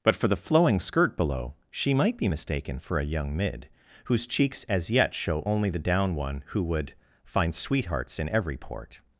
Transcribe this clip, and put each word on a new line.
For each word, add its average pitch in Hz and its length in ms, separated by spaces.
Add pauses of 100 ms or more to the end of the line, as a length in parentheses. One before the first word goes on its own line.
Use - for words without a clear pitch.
But 110 120
for - 120
the 98 80
flowing 156 440
skirt - 360
below, 65 380 (160)
she - 240
might 175 240
be 123 100
mistaken 73 520
for 80 200
a 73 60
young 73 320
mid, 87 320 (380)
whose 117 200
cheeks - 380
as 92 260
yet 120 240
show 76 300
only 104 260
the 87 100
down 90 360
one 69 340
who 104 160
would 80 300 (300)
"find 85 300
sweethearts 87 680
in 78 100
every 85 280
port." - 420 (200)